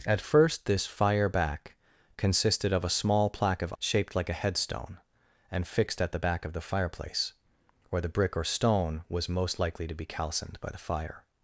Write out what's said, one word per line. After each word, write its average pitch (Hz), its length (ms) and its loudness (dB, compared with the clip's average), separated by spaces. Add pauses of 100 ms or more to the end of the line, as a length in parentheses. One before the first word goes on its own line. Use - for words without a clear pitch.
At 107 140 2
first - 460 4
this 98 220 2
fire 104 420 2
back 80 460 -2 (420)
consisted 98 560 2
of 92 100 2
a 90 60 -2
small 104 400 2
plaque 95 320 0
of 85 160 -4
shaped - 380 -2
like 90 140 0
a 85 100 -4
headstone, - 580 -4 (540)
and 90 160 -2
fixed - 320 0
at 87 140 0
the 85 60 -2
back 85 260 -2
of 80 80 -8
the 85 80 -4
fireplace, - 720 -4 (560)
where 90 120 0
the 87 60 -4
brick 92 300 0
or 80 80 -2
stone 85 640 2
was 87 180 -2
most 90 320 0
likely 85 280 -2
to 82 60 -6
be 80 120 -6
calcined - 560 -6
by - 80 -8
the - 80 -12
fire. - 460 -6 (200)